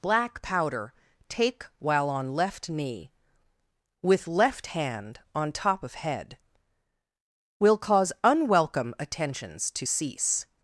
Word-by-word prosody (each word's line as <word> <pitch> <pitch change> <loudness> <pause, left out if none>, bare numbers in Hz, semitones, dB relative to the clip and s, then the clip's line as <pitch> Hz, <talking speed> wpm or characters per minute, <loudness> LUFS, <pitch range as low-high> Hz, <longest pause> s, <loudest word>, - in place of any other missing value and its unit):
Black 230 +5 +1
powder 150 - -2 0.4
take 240 +1 0
while 145 -1 +2
on 135 -1 -4
left 175 +3 -2
knee, 145 -8 -6 0.9
with 185 0 +3
left 215 +10 +2
hand 120 - -6 0.2
on 155 0 -1
top 195 +4 0
of - - -11
head. - - -6 1.2
Will 210 +1 +7
cause 195 -3 +3
unwelcome 185 - +4
attentions 145 -1 -4
to - - -6
cease. - - +1
170 Hz, 115 wpm, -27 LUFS, 140-205 Hz, 1.2 s, Will